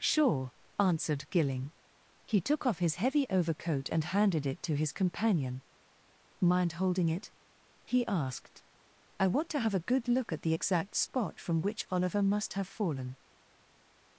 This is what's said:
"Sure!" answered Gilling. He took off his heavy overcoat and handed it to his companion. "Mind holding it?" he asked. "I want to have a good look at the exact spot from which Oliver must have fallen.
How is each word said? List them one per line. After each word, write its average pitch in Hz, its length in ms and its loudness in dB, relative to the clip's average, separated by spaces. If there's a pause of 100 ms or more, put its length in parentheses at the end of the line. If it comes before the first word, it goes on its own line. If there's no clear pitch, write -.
"Sure!" 151 500 2 (280)
answered 165 500 0
Gilling. 139 440 0 (520)
He 196 160 2
took - 240 -2
off 247 140 0
his 165 160 2
heavy 269 340 0
overcoat 160 640 0
and 165 240 0
handed 175 320 2
it 139 160 -4
to 156 120 -2
his 151 160 0
companion. 170 720 0 (760)
"Mind 180 340 2
holding 180 340 0
it?" 165 240 -4 (540)
he 247 220 0
asked. 147 560 -4 (560)
"I 190 80 4
want 254 220 0
to 302 100 -2
have 220 160 0
a 175 120 -2
good 247 200 0
look 240 260 0
at 151 100 -4
the 160 120 2
exact 165 420 0
spot - 460 -2
from 165 240 0
which 202 260 -4
Oliver 180 320 0
must 196 320 0
have 196 140 -2
fallen. 135 500 -4 (1040)